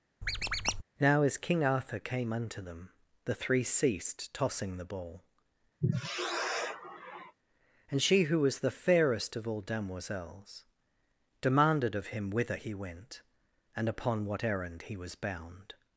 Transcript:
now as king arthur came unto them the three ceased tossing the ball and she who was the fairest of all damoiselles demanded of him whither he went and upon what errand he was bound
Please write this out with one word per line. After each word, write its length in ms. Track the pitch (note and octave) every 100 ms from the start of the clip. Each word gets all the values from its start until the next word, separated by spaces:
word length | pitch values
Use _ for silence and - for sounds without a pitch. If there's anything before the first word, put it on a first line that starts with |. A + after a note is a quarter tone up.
| _ _ - - - - - - - _
now 220 | C#3+ D3
as 160 | C#3 -
king 260 | - F3
arthur 360 | C#3 C3 - G#2
came 340 | - B2+ A#2
unto 260 | A#2 A2+ -
them 320 | F2+ E2+ F#2 _ _ _
the 100 | -
three 280 | A#2+ - C3
ceased 720 | A#2+ - C#3+ F2+ - - -
tossing 420 | - C3 - G2 F2+
the 80 |
ball 380 | F2 F#2+ E2+ F2+ _ _ _ _ _ _ - - - F4 F4 E4 - - - - - - - - - _ _ _ _ _ _
and 100 | C#3
she 240 | - G3
who 140 | D3+ E3
was 220 | C#3 -
the 100 | C3
fairest 640 | - - F3 D3+ G#2+ -
of 140 | A#2 A2
all 140 | G#2+
damoiselles 1000 | G2 A2 G2 F#2 - G2+ E2+ G2 - - _ _ _ _ _ _ _ _
demanded 560 | C3 C3+ D#3 D#3 A#2+ G2+
of 120 | -
him 220 | A2 G2
whither 260 | G#2+ A#2 F#2+
he 180 | A2+
went 480 | G2 F#2+ E2+ G2+ - _ _ _ _ _
and 140 | - A2+
upon 380 | G#2+ B2+ A2 G#2
what 180 | G#2
errand 380 | A#2 G2 F2 E2+
he 140 | - G2+
was 200 | F2+ -
bound 580 | G#2 F2 E2 F#2+ G2 - _